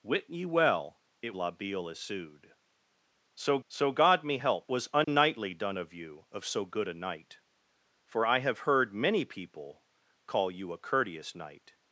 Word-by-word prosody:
Wit - - -1
ye 175 +2 -7
well 165 -2 +2 0.2
it 115 -3 -7
La 90 -2 -3
Beale 95 -1 -6
Isoud. 80 -3 -10 0.8
So 140 -1 +1
so 140 -1 0
God 155 +4 +7
me 145 -2 -1
help, 130 +1 -1
was 125 -2 -2
unknightly 145 -9 +3
done 100 +2 -4
of 90 -1 -9
you 80 -3 -15
of - - -10
so 100 - -2
good 105 +3 -3
a - - -6
knight, 85 -2 -9 0.7
for 115 0 0
I 130 +3 +5
have 135 - -1
heard 130 -6 +3
many 100 - +2
people - - -14 0.4
call 95 -1 0
you 90 -1 -10
a 85 - -10
courteous 115 -13 -2
knight. - - -16
105 Hz, 165 wpm, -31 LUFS, 90-140 Hz, 0.8 s, God